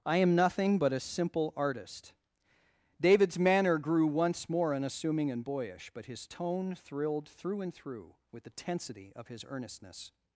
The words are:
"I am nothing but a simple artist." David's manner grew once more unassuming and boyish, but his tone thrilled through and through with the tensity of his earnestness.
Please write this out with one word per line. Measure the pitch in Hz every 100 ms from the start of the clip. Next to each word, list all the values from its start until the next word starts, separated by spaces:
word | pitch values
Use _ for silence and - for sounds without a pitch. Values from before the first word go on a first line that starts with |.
"I | - 170
am | 180
nothing | 175 180 - 196 202
but | 143
a | 131
simple | - - 170 170 156
artist." | - 143 123 87 - - _ _ _ _ _ _ _ _ _
David's | 170 196 190 170
manner | 180 190 190 160
grew | 139 165
once | 156 147 170 175 -
more | 170 160
unassuming | 139 135 - 160 156 147
and | 120
boyish, | 117 139 113 90 -
but | 120
his | 107 117 -
tone | - 175 185 185
thrilled | 180 - 143 151 151 147
through | - 175 202
and | 180
through | - 143 117 82 _ _
with | 117
the | -
tensity | - - 175 - 104 98
of | 117 113
his | 117 -
earnestness. | 135 113 - 95 - - _ _